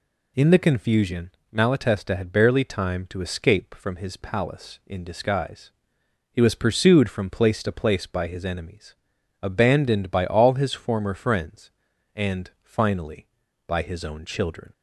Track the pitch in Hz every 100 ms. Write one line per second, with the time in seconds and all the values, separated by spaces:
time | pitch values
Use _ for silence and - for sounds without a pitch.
0 | _ _ _ - 151 180 170 123 - 110
1 | 98 87 87 _ _ 107 117 135 127 104
2 | - 92 90 107 113 131 131 - 92 90
3 | 92 98 90 - - 98 - - 101 90
4 | 92 - - 104 85 - - - _ 95
5 | 87 - - 98 80 - - _ _ _
6 | _ _ _ - 117 - 117 - 180 170
7 | 113 - 95 - 113 104 - - 113 95
8 | - 90 87 90 92 90 85 - - _
9 | _ _ _ _ 98 95 120 147 135 107
10 | 90 92 90 104 123 131 139 - - 113
11 | 101 95 127 104 80 - - _ _ _
12 | _ 107 101 92 90 _ _ - 107 95
13 | 78 78 _ _ _ _ - 85 82 87
14 | 80 76 85 - 87 - - _